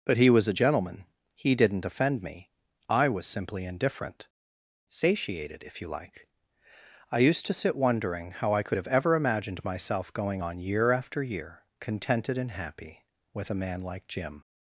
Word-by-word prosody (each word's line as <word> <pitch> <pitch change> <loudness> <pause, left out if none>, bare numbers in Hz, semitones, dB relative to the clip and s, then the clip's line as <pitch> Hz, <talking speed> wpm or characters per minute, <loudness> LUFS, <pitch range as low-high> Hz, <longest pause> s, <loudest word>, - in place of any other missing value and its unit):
But 125 - +3
he 125 +1 +9
was 115 -3 +7
a 105 - +2
gentleman. 90 +1 +2 0.3
He 135 -2 +2
didn't 100 -5 +3
offend 130 +8 0
me. 90 +1 -13 0.4
I - - +5
was - - -2
simply 95 -1 -2
indifferent 90 -1 -5 0.6
satiated, 160 - -1
if - - -13
you - - -8
like. - - -11 0.8
I 120 - 0
used 150 +7 +5
to 200 - 0
sit - - +1
wondering 110 -10 0
how 105 +2 -1
I 105 - +3
could - - -2
have 95 - -4
ever 135 +6 +4
imagined 110 - -1
myself 95 -1 -1
going 100 -4 -4
on 85 0 -6
year 105 +6 +2
after 130 +3 -1
year, 105 - -8 0.2
contented 115 +4 -2
and 125 -2 -4
happy, - - -11 0.3
with - - -7
a - - -2
man 95 -1 -5
like 90 0 -10
Jim. 75 -1 -8
105 Hz, 170 wpm, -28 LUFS, 90-125 Hz, 0.8 s, he